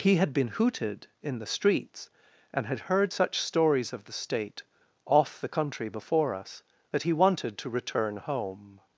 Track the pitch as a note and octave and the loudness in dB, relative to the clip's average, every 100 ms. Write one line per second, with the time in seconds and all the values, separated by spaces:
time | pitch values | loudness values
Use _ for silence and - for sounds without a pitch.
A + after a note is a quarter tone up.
0 | F#3+ F3+ F3 C3+ A#2+ - A#3+ - G#2+ G2+ | 6 4 4 2 -2 2 0 0 -6 -6
1 | - _ D3 B2 A2 - G3+ E3+ - - | -14 _ -8 -6 -6 0 2 2 -2 -16
2 | - _ _ _ _ - A2 A#2+ - F#3+ | -18 _ _ _ _ -6 -4 -6 0 2
3 | G3 - F3+ - - E3+ D#3+ C3+ A#2 A2+ | 2 2 0 0 -2 2 4 4 0 -8
4 | G2+ - - A#2+ G#2 - - _ _ _ | -10 -12 -4 -4 -4 -10 -20 _ _ _
5 | - D3 C#3+ - C3 - D3 - A2 G#2 | 2 4 4 -6 -4 -2 -2 -4 -6 -8
6 | - D#3+ D3 F#2+ F#2+ - _ _ _ C#3+ | -2 0 0 -2 -8 -18 _ _ _ -2
7 | E3+ D#3 F#3+ F#3 A#2+ G2+ - A#2+ - B2 | 0 4 4 4 -4 -6 -4 -4 -2 -2
8 | A2 G#2 - C3+ G2 G2 G2+ G2 _ | -2 -4 -6 -4 -4 -8 -16 -20 _